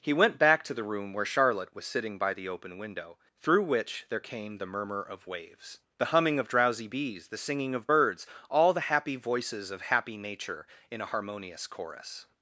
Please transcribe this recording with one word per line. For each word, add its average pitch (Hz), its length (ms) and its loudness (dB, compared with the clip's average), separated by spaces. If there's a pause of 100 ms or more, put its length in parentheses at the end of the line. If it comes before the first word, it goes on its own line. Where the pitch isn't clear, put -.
He 147 100 0
went 170 260 6
back 156 240 6
to - 100 -8
the 113 100 -4
room 101 300 -4
where 101 160 -2
Charlotte 117 460 2
was 104 100 -10
sitting 110 320 -4
by 98 160 0
the 92 160 -6
open 90 300 -8
window, 87 400 -10 (200)
through 175 220 4
which 139 480 0
there 110 100 -2
came 107 380 -10
the 95 80 -6
murmur 101 340 -4
of 98 280 -10
waves, 87 520 -10 (200)
the 123 60 4
humming 160 340 4
of 123 80 -2
drowsy 120 400 2
bees, 117 400 -6
the 110 100 -10
singing 135 380 -4
of 117 140 -4
birds, 135 380 4 (240)
all 165 240 6
the 170 160 -2
happy 147 280 2
voices 117 560 -4
of 95 100 -8
happy 117 340 0
nature 101 520 -8 (200)
in 113 120 -8
a 101 60 -4
harmonious 101 600 -6
chorus. - 600 -12 (160)